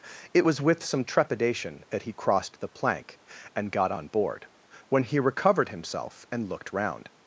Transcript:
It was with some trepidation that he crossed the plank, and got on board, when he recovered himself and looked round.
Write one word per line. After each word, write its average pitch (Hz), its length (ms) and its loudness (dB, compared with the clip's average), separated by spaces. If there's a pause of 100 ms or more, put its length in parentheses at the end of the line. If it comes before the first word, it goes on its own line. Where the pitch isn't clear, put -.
(320)
It 175 120 6
was 151 180 4
with 165 240 4
some 131 200 0
trepidation 117 840 0
that 107 140 -4
he 113 100 -8
crossed - 460 0
the - 80 -8
plank, - 520 -4 (360)
and 101 160 -4
got 95 200 2
on 78 160 -6
board, 78 400 -2 (420)
when 135 140 4
he 147 160 0
recovered 135 500 2
himself 80 640 -10
and 117 160 -4
looked - 240 -10
round. 95 380 -4 (160)